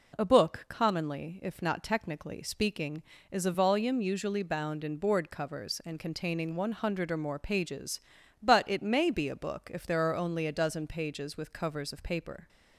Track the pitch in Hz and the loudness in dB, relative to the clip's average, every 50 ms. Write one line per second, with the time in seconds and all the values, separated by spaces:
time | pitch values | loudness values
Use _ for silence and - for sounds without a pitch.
0 | _ _ - - 214 180 262 233 160 160 - - - _ - - 226 214 190 170 | _ _ -2 -2 6 10 10 10 10 8 0 -10 -12 _ -2 2 2 4 4 2
1 | 156 147 143 - 143 160 180 190 - 190 - - - 165 160 175 - - 214 226 | 0 -2 -4 -6 -8 -10 -10 -8 -8 -8 -6 -2 -2 -2 -2 -2 -2 -2 -2 -2
2 | - 180 151 151 - 160 - - - - - - 214 208 - - 160 147 151 160 | -2 -6 -8 -8 -8 -10 -10 -8 -8 -8 -2 0 0 0 0 -2 -6 -6 -6 -8
3 | - - - - - _ - 196 175 185 175 185 190 190 202 214 220 247 262 254 | -12 -14 -20 -20 -14 _ -4 0 0 0 2 4 4 6 6 4 2 0 0 0
4 | 202 185 196 190 208 208 202 202 196 165 165 151 151 151 151 151 156 151 151 147 | 0 0 0 0 -2 -2 -2 -2 -2 -2 -2 -2 -2 -2 -4 -4 -4 -4 -4 0
5 | 190 208 208 185 156 - - - 147 139 147 139 104 - - - - 170 160 156 | 2 4 4 4 2 -2 -6 -8 -8 -6 -6 -10 -8 -8 -8 -8 -8 -10 -10 -6
6 | - 165 156 - - 175 165 165 160 160 165 165 196 226 220 - - 214 202 185 | -6 -6 -6 -4 -2 -2 -2 -2 -2 -2 -2 -2 -2 -2 -2 -2 -2 -2 0 0
7 | 180 165 165 156 151 147 139 147 - - 208 196 175 - 139 - - - - - | -2 -2 -2 -2 -2 -4 -4 -6 -4 0 0 0 0 -2 -6 -10 -6 -8 -8 -8
8 | - - - - - - _ _ 214 226 240 202 - - 196 - 196 208 226 277 | -10 -20 -20 -20 -20 -20 _ _ 6 8 8 8 8 2 -2 -2 0 2 2 4
9 | 339 349 247 - 147 135 127 - - 156 143 - _ - - 175 - - 170 160 | 4 2 2 0 -2 -2 -4 -4 -6 -6 -6 -6 _ -10 -10 -8 -4 -2 0 2
10 | 160 160 - - 175 170 165 165 160 151 147 170 165 156 - 160 156 - - 165 | 2 2 2 0 -2 -2 0 -2 -2 -2 0 0 0 0 0 -4 -6 -6 -4 -4
11 | 160 151 139 - 143 147 - - 151 - - - 180 160 147 147 143 - - - | -4 -4 -4 -6 -8 -8 -8 -10 -10 -10 -6 -4 -4 -4 -4 -4 -8 -8 -10 -10
12 | - - 175 165 - - - - - _ _ _ _ _ _ | -4 -4 -4 -2 -4 -6 -12 -12 -14 _ _ _ _ _ _